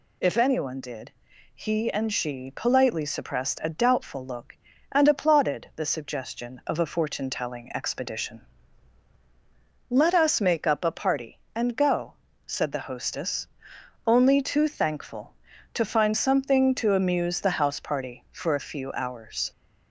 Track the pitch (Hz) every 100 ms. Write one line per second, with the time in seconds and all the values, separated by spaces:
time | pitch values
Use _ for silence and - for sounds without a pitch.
0 | _ _ 185 208 262 226 139 131 127 113
1 | 123 _ _ - - - - 214 233 -
2 | 220 202 156 135 131 - 240 262 262 165
3 | 151 - - 135 135 - 160 160 247 254
4 | - 139 127 123 - - _ _ - 285
5 | 285 294 311 302 196 127 - - 151 -
6 | 147 139 127 - 120 127 - 160 165 -
7 | 151 - 135 - 123 123 120 135 - -
8 | 117 110 - 113 - _ _ - _ _
9 | _ _ _ _ _ _ _ _ _ 247
10 | 320 349 311 - 190 165 160 147 170 -
11 | 196 147 120 - _ 226 240 233 285 165
12 | 120 _ _ _ - - 151 139 - 127
13 | - 131 185 - - _ - - - _
14 | - 240 254 277 269 294 302 - 156 151
15 | - 110 113 _ _ - - - 214 226
16 | 214 214 - 269 269 269 262 247 220 196
17 | 185 180 175 175 185 175 143 - - 139
18 | 127 120 _ - 165 143 - 147 135 -
19 | 127 120 110 - - _ _ _ _